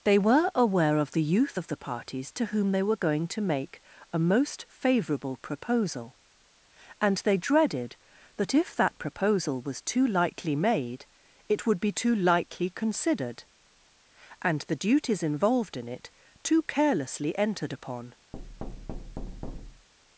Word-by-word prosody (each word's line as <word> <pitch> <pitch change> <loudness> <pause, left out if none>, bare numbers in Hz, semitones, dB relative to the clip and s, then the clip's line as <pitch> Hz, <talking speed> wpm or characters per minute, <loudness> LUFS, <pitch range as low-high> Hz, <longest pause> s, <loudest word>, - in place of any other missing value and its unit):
They 205 -1 +6
were 255 - +5
aware 185 -11 +4
of 150 -2 0
the 165 - +1
youth 190 - +1
of 180 - -4
the 150 - -5
parties 130 +1 -8
to 235 -2 -2
whom 205 -1 0
they 190 0 +1
were 205 -5 +1
going 155 +2 0
to 220 - -5
make 155 -5 -3 0.3
a 165 - -1
most 200 - +2
favourable 150 - -1
proposal; 145 - -3 0.8
and 205 -2 +3
they 200 -2 +4
dreaded 195 - +1 0.4
that 205 +6 -2
if 320 +4 +2
that - - +2
proposal 185 -10 -1
was 135 0 -7
too 260 +2 +2
lightly 175 - 0
made, 140 - -1 0.4
it 210 +2 0
would 215 -5 +2
be 210 - +1
too 235 +2 +1
lightly 180 -1 +1
considered, 220 - -2 1.0
and 165 -5 0
the 160 - -1
duties 220 - +1
involved 200 - +1
in 120 -1 -9
it 125 - -12 0.3
too 320 0 +4
carelessly 175 - 0
entered 205 -8 -1
upon. 120 -1 -11
185 Hz, 140 wpm, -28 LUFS, 150-220 Hz, 1.0 s, They